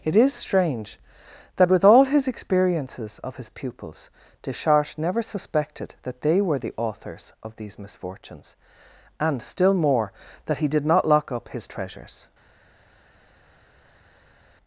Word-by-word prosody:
It 155 - -2
is 255 +6 +6
strange 160 - +1 0.6
that, 185 -1 +6
with 185 +1 +4
all 240 +7 +10
his 275 0 +2
experiences 175 - -1
of 130 0 -9
his 125 -3 -6
pupils, 120 - -9 0.3
Deschartres 150 0 +1
never 175 +9 -1
suspected 155 -9 -2
that 125 0 -9
they 160 +6 +3
were 165 -8 0
the 115 -3 -7
authors 110 -1 -7
of 110 0 -12
these 105 -2 -10
misfortunes, 95 -2 -10 0.6
and, 150 -6 -1
still 190 +1 +3
more, 135 - +1 0.4
that - - -1
he 150 - 0
did 150 0 -1
not 160 +1 +3
lock 150 -2 +3
up 120 -1 -6
his - - -3
treasures. - - -9
150 Hz, 135 wpm, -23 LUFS, 120-185 Hz, 0.6 s, all